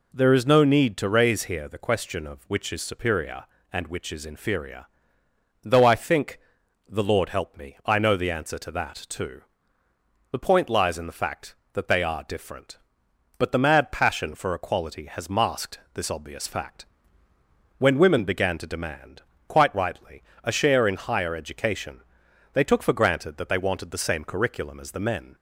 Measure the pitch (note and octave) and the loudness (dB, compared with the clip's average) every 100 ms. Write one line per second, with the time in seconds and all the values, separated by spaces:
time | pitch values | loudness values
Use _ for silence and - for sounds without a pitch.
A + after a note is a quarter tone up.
0 | _ B2+ C3 C3 B2 D3+ D3 C#3+ C3 F#2+ | _ 2 6 6 6 6 6 6 4 0
1 | G2+ A2+ A#2+ G#2+ - E2+ D2 - - - | 0 4 4 2 -4 -8 -8 -10 -4 -4
2 | - F2+ D2+ D2 _ G2+ - E2+ - - | -4 -10 -10 -14 _ -6 -6 -10 -10 -4
3 | A#2 G2 C2+ C2 - _ _ F2+ D#2+ F2 | -2 0 -2 -12 -16 _ _ -8 -6 -8
4 | - D#2+ D#2+ D2+ - F#2+ C#2 B1+ - _ | -8 -12 -12 -8 -4 -4 -6 -16 -20 _
5 | _ _ _ _ _ _ G#2+ B2+ A#2+ A2+ | _ _ _ _ _ _ 4 6 8 4
6 | - E3 B2+ - _ _ _ _ _ F#2+ | 2 0 0 -12 _ _ _ _ _ -4
7 | G2 G#2 E2+ G2 E2 - C#2 - - G#2+ | 2 2 2 -4 -6 -12 -18 -10 0 2
8 | A2 G2 F2 E2 D2+ E2 - E2+ D2+ - | 2 2 0 -4 -8 -10 -8 -8 -8 -12
9 | - - D#2+ C2 _ _ _ _ _ _ | -14 -10 -10 -10 _ _ _ _ _ _
10 | _ _ _ B2+ - F#3 D#3 A2 F2+ E2 | _ _ _ -6 2 2 4 2 2 0
11 | E2+ - E2+ C#2+ - _ _ - - F#2+ | -10 -6 -6 -6 -18 _ _ -8 0 0
12 | E2+ D#2 D2+ E2+ - B1+ - - _ _ | 2 -4 -8 -12 -12 -18 -18 -20 _ _
13 | _ _ _ _ B2+ B2+ C#3 D#3 C3 - | _ _ _ _ 0 2 4 4 2 0
14 | A#2+ - E2 D2+ F#2+ E2+ - G2+ D#2+ - | 0 0 -8 -6 -6 -6 -2 -4 -4 -12
15 | D#2 - F2 G2 A2 C#2+ - - _ - | -12 -12 -4 0 0 -2 -12 -14 _ -10
16 | - D#2+ D2 C#2 - F#2+ C#2+ _ - _ | -6 -8 -8 -12 -8 -8 -8 _ -20 _
17 | _ _ _ _ _ _ _ _ C3+ C3+ | _ _ _ _ _ _ _ _ 2 6
18 | F#3 C#3 F#2+ F2+ F#2+ E2 D#2+ E2 E2 C#2+ | 4 4 0 0 -2 -2 -8 -8 -8 -12
19 | C2 - _ _ _ D#3 C#3+ G2 F2+ - | -20 -20 _ _ _ 4 4 2 -2 -4
20 | - C#2 _ _ - - D3+ C3 G#2+ F#2+ | -20 -20 _ _ -4 0 4 4 4 0
21 | - A2+ F2 E2 D2+ - A2+ F#2+ - C2 | -2 -2 -2 -6 -10 -4 -4 -4 -8 -16
22 | _ _ _ _ _ C#3 D3 A#3+ - B2+ | _ _ _ _ _ -2 2 2 2 2
23 | G#2 D#2+ D#2+ D2+ F2+ F#2+ F#2+ F2+ E2+ - | 2 2 -6 -10 -4 -2 -2 -4 -6 -6
24 | - E2 - F2+ A#2+ - D2 C#2+ C#2+ - | -2 -4 -4 -2 -2 -4 -10 -10 -12 -6
25 | G#2 G2+ C2 C2+ | -4 -6 -10 -20